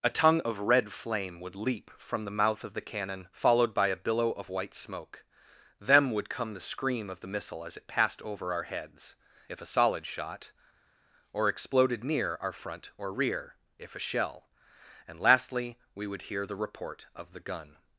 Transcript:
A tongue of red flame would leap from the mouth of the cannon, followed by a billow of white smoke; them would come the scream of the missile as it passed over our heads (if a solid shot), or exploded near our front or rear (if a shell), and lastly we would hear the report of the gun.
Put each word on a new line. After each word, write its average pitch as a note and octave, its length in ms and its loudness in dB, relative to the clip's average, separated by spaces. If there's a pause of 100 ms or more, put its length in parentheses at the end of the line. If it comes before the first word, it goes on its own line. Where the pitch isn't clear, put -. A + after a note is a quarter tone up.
A B2 60 4
tongue D#3+ 320 6
of A2+ 160 -2
red G#2+ 340 4
flame G2 500 -4
would F2+ 140 -6
leap A2 400 -2
from G#2+ 300 -6
the G#2 60 -6
mouth G#2+ 320 0
of G#2 100 -10
the A2 80 -6
cannon, F#2+ 500 -8
followed A#2+ 400 4
by G2+ 180 2
a F#2+ 80 0
billow A2+ 340 0
of - 180 -8
white F#2 240 -4
smoke; - 520 -10 (540)
them C3+ 300 6
would G#2+ 180 0
come A2 280 -4
the F#2 120 -10
scream B2 400 -2
of F#2 120 -8
the - 80 -10
missile F#2+ 360 -6
as E2+ 140 -10
it - 80 -14
passed - 380 0
over G2+ 280 -4
our F2 120 0
heads D#2+ 500 -8 (360)
(if F2+ 100 -8
a F2 120 -10
solid G#2 340 4
shot), D#2+ 460 -8 (840)
or G#2 160 4
exploded B2 560 2
near A2 340 -2
our F#2+ 140 -4
front - 420 -12
or G2 160 -6
rear G#2 440 -4 (220)
(if - 180 -14
a - 100 -6
shell), F#2+ 420 -4 (580)
and E2 140 -14
lastly B2 580 4 (160)
we G#2 140 -2
would G2 140 -4
hear G2+ 240 -4
the G2 100 -6
report F#2 580 -6
of F2 200 -12
the E2+ 80 -12
gun. D#2 340 -8 (240)